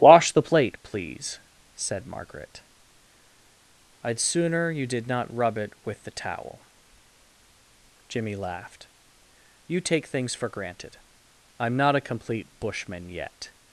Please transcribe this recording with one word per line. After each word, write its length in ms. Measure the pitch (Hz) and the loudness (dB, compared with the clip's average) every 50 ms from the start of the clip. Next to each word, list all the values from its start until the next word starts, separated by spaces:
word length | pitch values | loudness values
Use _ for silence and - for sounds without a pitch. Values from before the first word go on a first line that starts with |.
"Wash 300 | - 139 160 170 - - | 12 12 12 12 10 6
the 100 | - 156 | 2 2
plate, 420 | 139 - 160 160 131 104 - - | 2 4 4 4 4 2 -2 -10
please," 600 | - - - 104 87 76 - - 143 - - - - - _ - - - - | -16 -10 -8 -8 -8 -8 -12 -12 -12 -12 -14 -14 -18 -20 _ -20 -20 -20 -14
said 320 | - - - 104 95 - | -12 -8 -6 -6 -8 -8
Margaret. 540 | - - 107 - - - 73 - - - - - - - _ - - _ - - _ _ - - - - - - - _ _ _ - - _ - _ - - | -10 -12 -12 -14 -14 -16 -16 -18 -16 -20 -20 -20 -20 -20 _ -20 -20 _ -20 -20 _ _ -20 -20 -20 -20 -20 -20 -20 _ _ _ -20 -20 _ -20 _ -20 -8
"I'd 200 | - 120 117 - | -6 -6 -4 -2
sooner 500 | - - - 170 170 170 165 165 170 165 | -4 -2 0 0 0 2 0 0 -2 -2
you 160 | 160 147 131 | -2 -4 -4
did 220 | 120 127 120 117 127 | -2 -4 -4 -4 -2
not 260 | 127 123 120 - 117 | -4 -4 -4 -4 -2
rub 220 | 117 120 113 107 | 0 0 0 0
it 160 | 110 107 104 - - - | -2 -8 -8 -10 -12 -10
with 220 | 113 104 - - | -10 -10 -10 -12
the 60 | - | -14
towel." 500 | - - - 101 87 - - - - - - - - - _ _ - - _ - _ _ - _ _ _ - _ _ _ - _ - _ - - _ _ - | -14 -10 -8 -8 -8 -8 -10 -14 -16 -18 -20 -20 -20 -20 _ _ -20 -20 _ -20 _ _ -20 _ _ _ -20 _ _ _ -20 _ -20 _ -20 -20 _ _ -20
Jimmy 300 | _ - 123 110 107 101 | _ -6 -6 -4 -4 -6
laughed. 500 | 98 98 90 87 90 110 - - - - - _ _ _ - _ _ - _ - - - - _ _ _ | -6 -8 -8 -8 -10 -12 -16 -20 -20 -20 -20 _ _ _ -20 _ _ -20 _ -20 -20 -20 -20 _ _ _
"You 140 | - 165 180 | -6 -6 -4
take 260 | 180 - 170 156 - | -2 0 -2 -2 -2
things 260 | - - 135 127 120 - | -4 -4 -4 -4 -4 -4
for 140 | - 123 | -6 -6
granted. 520 | 107 - 104 98 87 90 - - - - - - - - - - - _ - _ - _ - | -8 -6 -8 -10 -10 -12 -14 -18 -18 -18 -20 -20 -20 -20 -20 -20 -20 _ -20 _ -20 _ -4
I'm 160 | 120 117 123 | -2 -2 0
not 220 | 131 143 143 143 | 2 2 2 2
a 40 | 139 | 2
complete 460 | - - 123 110 - - 117 110 - - - - | -2 -4 -8 -8 -4 -4 -6 -6 -6 -10 -12 -8
bushman 480 | - 104 98 - - - 95 87 87 87 | -8 -6 -6 -8 -10 -10 -12 -12 -12 -12
yet." 400 | 87 82 69 - - _ - - - _ _ _ | -10 -10 -10 -10 -12 _ -18 -18 -18 _ _ _